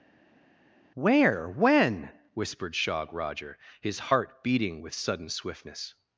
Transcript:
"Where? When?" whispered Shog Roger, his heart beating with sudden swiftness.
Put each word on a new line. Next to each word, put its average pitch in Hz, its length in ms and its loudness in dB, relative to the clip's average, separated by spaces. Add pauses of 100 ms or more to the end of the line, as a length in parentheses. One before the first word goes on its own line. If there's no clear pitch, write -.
(920)
"Where? 135 560 4
When?" 131 640 2 (220)
whispered 95 420 -6
Shog 80 360 -2
Roger, 76 460 -8 (220)
his - 340 0
heart 123 320 0
beating 104 400 0
with 82 140 -12
sudden 85 340 -4
swiftness. - 640 -10 (240)